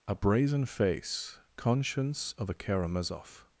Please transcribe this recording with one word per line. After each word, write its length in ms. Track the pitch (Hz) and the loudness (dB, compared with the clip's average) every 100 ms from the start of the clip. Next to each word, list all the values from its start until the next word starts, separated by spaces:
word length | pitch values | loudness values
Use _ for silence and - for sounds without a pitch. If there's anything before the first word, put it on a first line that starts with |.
| - | -4
"A 80 | |
brazen 500 | 95 101 110 139 143 | 2 4 6 4 2
face, 720 | 127 - 101 82 - - - - _ - | -2 2 2 2 -4 -8 -10 -16 _ -2
conscience 760 | 120 127 135 - 135 147 - - | 0 2 0 -2 -2 -4 -8 -6
of 100 | 98 | -6
a 60 | |
Karamazov!" 920 | 95 - 95 85 90 87 87 - - - _ | -4 -2 0 0 -2 -4 -8 -12 -20 -20 _